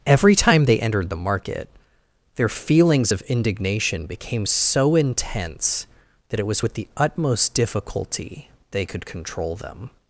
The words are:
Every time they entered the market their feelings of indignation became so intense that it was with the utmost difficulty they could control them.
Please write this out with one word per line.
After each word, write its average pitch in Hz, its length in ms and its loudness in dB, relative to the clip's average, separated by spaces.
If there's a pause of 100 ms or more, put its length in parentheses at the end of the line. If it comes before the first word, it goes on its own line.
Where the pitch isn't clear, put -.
Every 185 300 6
time 160 300 4
they 117 140 4
entered 104 300 -2
the 95 60 -6
market 92 540 -4 (680)
their 117 120 2
feelings 156 600 4
of 98 140 0
indignation 104 840 -2
became - 420 -6
so 143 500 2
intense 117 920 -2 (420)
that 107 100 -2
it 101 60 -2
was 107 160 -2
with - 140 -4
the - 140 -8 (100)
utmost 143 560 0
difficulty - 960 -4 (220)
they 98 120 -2
could - 220 -8
control 82 500 -8
them. - 340 -14 (200)